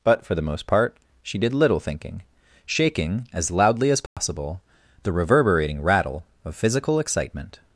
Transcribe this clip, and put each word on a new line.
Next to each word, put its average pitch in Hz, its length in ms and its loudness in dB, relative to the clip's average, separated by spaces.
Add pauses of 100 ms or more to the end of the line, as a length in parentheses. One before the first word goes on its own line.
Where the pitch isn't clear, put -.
But 113 220 4
for 95 100 -2
the 80 60 -2
most 78 260 -6
part 107 300 2 (240)
she - 160 -8
did 113 160 0
little 135 260 2
thinking, 80 440 -10 (420)
shaking 120 680 -2
as - 200 -4
loudly 113 400 4
as 135 100 0
possible 73 600 -8 (420)
the 101 80 -2
reverberating 85 680 2
rattle 82 440 2 (180)
of 80 120 -10
physical 135 440 0
excitement. 76 640 -6 (140)